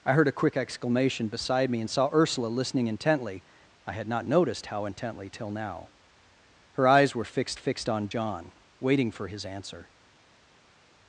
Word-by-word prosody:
I 130 - +4
heard 160 +1 +6
a - - +4
quick 150 +2 +1
exclamation 125 0 0
beside 130 +4 0
me, 120 -1 -1
and 110 -1 -5
saw 135 0 +2
Ursula 155 -6 +3
listening 125 +1 -1
intently 115 - -1 0.4
I - - -7
had 110 -1 -7
not 115 0 -3
noticed 170 +7 +2
how 105 -1 -5
intently 105 -1 -8
till 105 +1 -10
now. 105 -2 -8 0.8
Her 130 - +4
eyes 140 -1 +8
were 115 -3 -4
fixed - - -3
fixed - - -4
on 105 -2 -1
John, 100 -6 -5 0.3
waiting 130 -3 +2
for 105 - -9
his 105 +2 -9
answer. 95 0 -12
115 Hz, 170 wpm, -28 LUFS, 105-130 Hz, 0.8 s, eyes